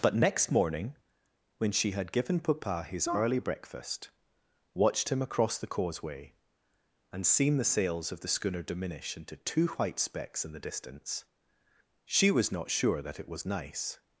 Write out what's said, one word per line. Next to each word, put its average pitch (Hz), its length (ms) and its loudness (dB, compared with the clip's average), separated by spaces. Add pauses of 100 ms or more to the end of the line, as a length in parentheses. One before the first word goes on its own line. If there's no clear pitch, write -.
But - 140 6
next - 360 2
morning, 92 460 2 (640)
when 107 120 2
she 101 200 0
had 92 200 -4
given 160 280 0
papa 98 440 0
his 87 240 -4
early 117 300 2
breakfast, - 720 -6 (640)
watched - 360 4
him 131 120 0
across 117 380 0
the - 80 -6
causeway, 80 680 -4 (800)
and 95 140 -4
seen 143 320 4
the 123 140 2
sails 85 400 2
of 85 100 -8
the - 60 -6
schooner 90 360 0
diminish 87 520 -4
into 78 200 -12
two - 320 0
white - 320 -2
specks - 440 -4
in 78 100 -8
the 78 60 -10
distance, - 680 -8 (760)
she - 280 4
was 127 200 4
not 87 200 -4
sure 85 320 2
that 73 160 -6
it - 100 -10
was 80 160 -6
nice. 82 540 -4 (200)